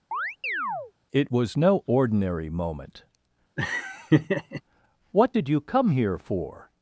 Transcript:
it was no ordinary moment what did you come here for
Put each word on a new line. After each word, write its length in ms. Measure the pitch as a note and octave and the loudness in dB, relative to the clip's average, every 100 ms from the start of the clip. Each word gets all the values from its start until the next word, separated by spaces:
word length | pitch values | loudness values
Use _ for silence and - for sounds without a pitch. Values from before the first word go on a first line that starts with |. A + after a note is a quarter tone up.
| _ B5+ C6+ C6+ C6+ C6+ C6+ F#5+ B4+ _ _ | _ -6 -6 -8 -8 -4 -4 -6 -10 _ _
it 200 | C3+ C#3+ | 0 0
was 260 | A#2+ A#2+ - | 0 0 2
no 260 | F3 G3+ - | 2 2 2
ordinary 640 | B2 B2+ G#2+ F#2+ E2+ D#2+ | 2 4 2 0 -2 -4
moment 520 | E2 E2+ D2 C2+ - _ _ _ _ _ - - A#5+ F#5+ F#5+ - D#3 - G3 - - _ _ _ _ _ | -4 -4 -6 -12 -20 _ _ _ _ _ -8 -6 -6 -8 -16 2 2 4 -6 -6 -16 _ _ _ _ _
what 240 | F#3 B3+ | 2 2
did 160 | A3+ C#3 | 2 0
you 140 | D3 | -2
come 300 | - B3+ B3 | 2 0 2
here 260 | C3 G#2+ F2+ | 2 2 -2
for 520 | - G2 D2 - - _ | -4 -4 -4 -12 -20 _